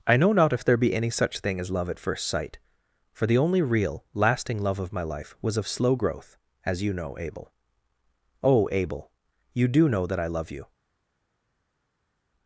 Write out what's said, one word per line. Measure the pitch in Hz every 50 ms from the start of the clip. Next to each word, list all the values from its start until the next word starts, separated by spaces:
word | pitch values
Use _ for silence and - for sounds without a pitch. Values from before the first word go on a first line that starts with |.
| _
"I | - 120
know | 123 160 202 220
not | 190 160 147 127
if | - -
there | - 123
be | 117 123 107 92
any | 110 113 117
such | - - 120 - - -
thing | - 101 95 90
as | 90 98
love | 92 90 90 87
at | 85 -
first | - 90 85 - -
sight; | - - 80 76 - - - _ _ _ _ _ _ _ _ _ _
for | _ - 113
the | 110 117
only | 123 147 170 185 185
real, | 165 123 117 110 98 76 73 - _ _ _
lasting | 104 104 113 127 - - - 120 104
love | 101 101 95 98
of | 92 87 101
my | 92 85
life | 80 76 76 76 - - _
was | - 113 104
of | 110 95
slow | - - - 127 123 131
growth, | 123 104 87 71 - - _ _ _ _ _ _ _ _
as | - 92 90
you | 101 104 95
know, | 90 82 71 64 -
Abel. | 85 76 - - - _ _ _ _ _ _ _ _ _ _ _ _ _ _ _ _ _ _ _
Oh, | - 135 135 113 98 -
Abel! | - 95 92 78 - 69 - _ _ _ _ _ _ _ _ _ _
you | 123 123
do | 123 123 151 165 151
know | 113 95 90
that | 87 95 90
I | 85
love | 85 85 80 80 -
you | 76 67 - _ _ _ _ _ _ _ _ _ _ _ _ _ _ _ _ _ _ _ _ _ _ _ _ _ _ _ _ _ _ _ _ _ _ _ _